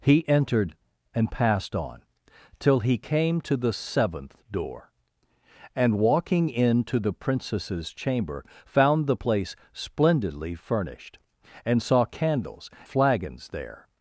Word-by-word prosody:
He 145 +4 +5
entered 120 - +2 0.4
and 115 -1 0
passed 110 -6 0
on, - - -6 0.6
till 135 -2 +5
he 125 +1 +1
came 160 +7 0
to 145 - 0
the 120 -3 0
seventh 70 -7 -2 0.2
door - - -7 0.8
and 120 -5 +3
walking 170 - +3
in 120 -2 +3
to 120 +2 -1
the 105 -2 -1
Princess's 95 -9 -4
chamber 105 - -3 0.2
found 145 +2 +4
the 135 - +3
place 105 -7 -1 0.2
splendidly 95 - 0
furnished 85 0 -5 0.4
and 120 0 +2
saw 125 -2 +4
candles 155 -2 -3
flagons 115 - +1
there. - - -11
120 Hz, 125 wpm, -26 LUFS, 105-140 Hz, 0.8 s, He